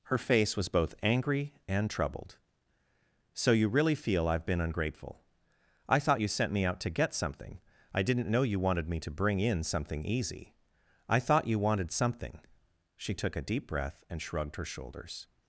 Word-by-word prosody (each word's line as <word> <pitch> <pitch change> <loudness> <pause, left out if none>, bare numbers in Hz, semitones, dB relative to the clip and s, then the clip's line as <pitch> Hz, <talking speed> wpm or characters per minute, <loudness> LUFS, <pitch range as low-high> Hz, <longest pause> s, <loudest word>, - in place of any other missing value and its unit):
Her 130 - +1
face 115 -4 +3
was 95 -2 -1
both 80 - +1
angry 140 +6 +1
and 100 +3 0
troubled. 75 -9 -4 1.0
"So 125 - +3
you 110 -2 +5
really 150 +6 +4
feel 100 - 0
I've 80 0 0
been 90 -2 0
ungrateful. 80 -2 -5 0.6
I 130 +4 +5
thought 140 -4 +3
you 105 - +1
sent 100 - 0
me 100 -2 +1
out 90 -1 -1
to - - -3
get - - +1
something. - - -5 0.3
I 95 - +2
didn't 120 +1 0
know 120 +4 +4
you 105 -8 +1
wanted 90 -4 +1
me 85 -2 -3
to - - -7
bring 95 +5 0
in 105 -6 +1
something 75 -1 -3
easy. 120 +3 -4 0.5
I 115 - +5
thought 150 +2 +3
you 110 -1 +2
wanted 100 -5 +1
something," 120 -1 -2 0.6
She - - -4
took - - -4
a - - -3
deep - - -3
breath 70 -2 -5
and 85 - -7
shrugged 75 -1 -5
her - - -5
shoulders. - - -10
105 Hz, 185 wpm, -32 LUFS, 85-120 Hz, 1.0 s, you